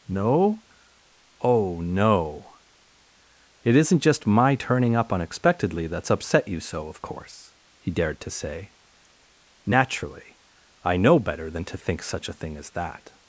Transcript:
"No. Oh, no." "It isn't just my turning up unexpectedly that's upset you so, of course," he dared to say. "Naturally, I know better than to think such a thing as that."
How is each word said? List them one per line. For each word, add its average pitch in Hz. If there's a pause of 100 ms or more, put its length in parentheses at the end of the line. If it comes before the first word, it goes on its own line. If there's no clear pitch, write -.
"No. 147 (760)
Oh, 101
no." 87 (1040)
"It 120
isn't 160
just 147
my 120
turning 127
up 117
unexpectedly 87
that's 82
upset -
you 87
so, 78
of -
course," - (260)
he 95
dared 80
to -
say. 82 (960)
"Naturally, - (440)
I 90
know 131
better 80
than 82
to -
think 85
such -
a -
thing 78
as 76
that." - (160)